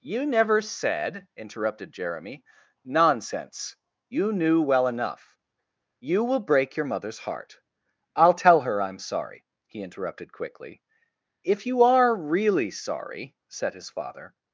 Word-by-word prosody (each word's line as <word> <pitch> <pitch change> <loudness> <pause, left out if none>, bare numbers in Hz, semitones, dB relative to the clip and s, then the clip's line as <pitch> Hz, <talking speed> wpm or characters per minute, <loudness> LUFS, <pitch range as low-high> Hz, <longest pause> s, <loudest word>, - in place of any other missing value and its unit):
"You 240 +7 -4
never 225 -5 +3
said" 215 - -4
interrupted 110 0 -7
Jeremy. 85 -1 -8 0.4
"Nonsense! 150 -4 0 0.3
You 215 +2 -1
knew 165 -4 +3
well 135 -5 +3
enough. 120 -1 -6 0.6
You 190 +6 0
will 260 +3 0
break 135 - +1
your 155 -2 -2
mother's 105 -3 -6
heart." - - -10 0.5
"I'll 170 +2 +8
tell 175 -2 +7
her 105 -6 -2
I'm 95 -1 -5
sorry," - - -7 0.2
he - - -12
interrupted - - -10
quickly. 480 +1 -12 0.6
"If 395 -8 -1
you 250 -1 +2
are 245 -1 +7
really 185 +5 0
sorry" - - -9
said - - -5
his - - -13
father. - - -11
175 Hz, 130 wpm, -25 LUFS, -, 0.6 s, I'll